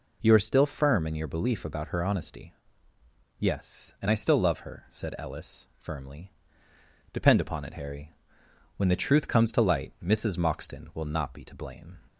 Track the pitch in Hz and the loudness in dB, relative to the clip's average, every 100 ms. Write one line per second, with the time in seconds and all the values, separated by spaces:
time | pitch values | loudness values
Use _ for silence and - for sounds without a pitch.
0 | _ _ 110 110 - 131 143 - 147 110 | _ _ 6 6 6 2 2 2 2 2
1 | 78 78 78 80 110 117 82 78 78 87 | 0 -2 -4 -2 -2 -2 -4 -6 -4 -2
2 | 90 98 - - 87 _ _ _ _ _ | -2 -2 -4 -8 -18 _ _ _ _ _
3 | _ _ _ _ 104 71 - - - - | _ _ _ _ -2 -2 -6 -8 -8 -6
4 | 98 110 - 139 90 80 - 64 - - | -2 0 2 2 2 0 -8 -14 -12 -8
5 | 80 - 73 71 - - - _ - 73 | -6 -6 -8 -8 -10 -14 -18 _ -8 -8
6 | 67 71 95 _ _ _ _ _ _ _ | -8 -12 -14 _ _ _ _ _ _ _
7 | _ 120 139 113 80 78 73 - 71 71 | _ 2 6 6 2 -4 -6 -8 -8 -8
8 | 73 _ _ _ _ _ _ - 95 90 | -12 _ _ _ _ _ _ 0 2 2
9 | - 151 - 117 113 - 101 76 69 _ | 4 2 4 2 4 2 2 2 -2 _
10 | 87 107 110 87 85 76 - 69 69 - | 0 2 2 2 0 0 -6 -10 -10 -6
11 | 76 78 71 - - 69 69 64 73 95 | -2 -2 -2 -8 -14 -10 -10 -10 -16 -18
12 | _ | _